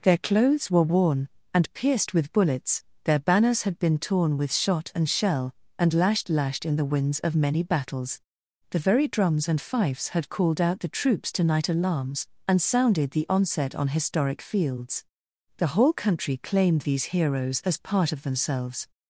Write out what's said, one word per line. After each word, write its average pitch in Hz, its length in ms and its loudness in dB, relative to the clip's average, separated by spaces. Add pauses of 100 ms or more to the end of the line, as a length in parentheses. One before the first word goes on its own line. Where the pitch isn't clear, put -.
Their 175 140 6
clothes 254 540 2
were 175 100 6
worn, 160 480 2 (240)
and 175 220 2
pierced 269 360 0
with 156 220 0
bullets, 160 500 0 (200)
their 151 160 2
banners 220 440 2
had 185 140 -2
been 160 220 2
torn 170 360 0
with 143 160 -2
shot 170 440 -2
and 160 120 0
shell, 139 460 -2 (240)
and 170 160 2
lashed 185 340 2
lashed 143 380 -2
in 151 100 0
the 147 140 -2
winds 143 300 0
of 151 160 -2
many 151 260 2
battles. 135 580 -4 (500)
The 170 100 -2
very 240 300 2
drums 165 400 0
and 156 100 0
fifes 170 500 -2
had 165 200 -4
called 170 320 -2
out 175 180 0
the 170 80 -6
troops - 460 -2
to 175 100 0
night 156 240 0
alarms, 160 600 -2 (200)
and 185 140 2
sounded 202 500 2
the 156 160 -2
onset 180 480 -2
on 143 120 -2
historic 139 560 -2
fields. 131 600 -4 (540)
The 143 160 -2
whole 247 200 4
country 156 440 -2
claimed 180 460 0
these 139 340 -2
heroes 135 480 0
as 180 140 -2
part 185 340 0
of 143 120 -8
themselves. 131 680 -4 (200)